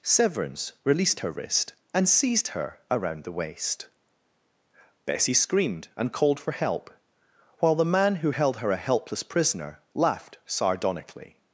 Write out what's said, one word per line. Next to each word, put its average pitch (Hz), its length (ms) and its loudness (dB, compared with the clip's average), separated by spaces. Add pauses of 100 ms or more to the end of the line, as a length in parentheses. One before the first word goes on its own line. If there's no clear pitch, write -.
Severance 107 680 0 (100)
released 156 360 2
her 87 120 -2
wrist - 420 -4 (200)
and 190 160 4
seized 240 400 2
her - 300 -6 (100)
around 82 340 -2
the 87 80 -8
waist. - 580 -6 (1160)
Bessie - 280 0
screamed 120 640 0
and - 180 -4
called 143 260 2
for - 140 -4
help, 104 380 -2 (680)
while 160 160 4
the 160 100 2
man 190 320 2
who 151 140 0
held 135 280 0
her 107 140 0
a 95 60 2
helpless 107 460 -2
prisoner 82 580 -2 (120)
laughed 139 520 -2
sardonically. 92 960 -2 (120)